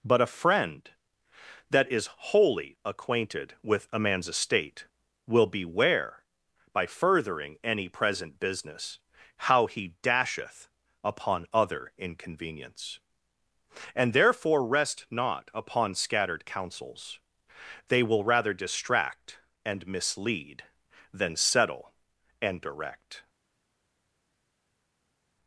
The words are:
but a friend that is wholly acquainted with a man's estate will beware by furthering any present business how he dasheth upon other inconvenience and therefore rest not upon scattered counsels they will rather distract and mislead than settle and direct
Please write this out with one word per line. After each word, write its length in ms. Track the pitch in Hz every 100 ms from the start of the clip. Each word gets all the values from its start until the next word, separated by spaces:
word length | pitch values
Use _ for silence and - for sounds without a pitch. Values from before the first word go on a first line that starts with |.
but 180 | 107 120
a 60 | 123
friend 600 | - 170 196 92 71 - _ _ _ _ - - - _
that 220 | 139 131
is 180 | 117 -
wholly 720 | - - 208 190 95 69 -
acquainted 680 | 101 - - 120 110 78 69 -
with 240 | 110 101 -
a 80 | 110
man's 280 | 107 95 87
estate 580 | - - 123 73 - - _ _ _ -
will 180 | 117
beware 800 | 104 98 85 87 147 139 62 - _ _ _ _ _
by 140 | 98 90
furthering 720 | - 180 185 104 80 73 76
any 280 | 117 110 90
present 500 | - 107 92 82 -
business 640 | 98 92 87 76 - - _ _ - _
how 280 | - 127 110
he 300 | - 92 -
dasheth 640 | 123 123 127 - 58 - - _ _ _
upon 460 | 104 - - 90 85
other 400 | 113 98 76 64 -
inconvenience 1000 | 92 82 - 78 82 78 64 - - - _ _ _ _ _ _ _ - - -
and 180 | 123
therefore 500 | 123 214 240 160 151
rest 420 | 120 143 143 - -
not 400 | 117 123 71 -
upon 440 | 110 - 123 107 92
scattered 500 | - 110 95 82 -
counsels 760 | 98 90 - 64 - - - _ _ _ - - - _
they 160 | 123
will 200 | 117 110
rather 300 | 104 120 107
distract 840 | 90 80 - - 120 69 - - - _ _
and 240 | 110 98 90
mislead 760 | 95 - - 107 95 71 - - _ _ - -
than 240 | 98 92 80
settle 560 | - 127 104 62 - _ _ _ _ _
and 220 | 104 87
direct 640 | 78 71 73 - _ - _ _ _ _ _ _ _ _ _ _ _ _ _ _ _ _ _ _ _ _ _ _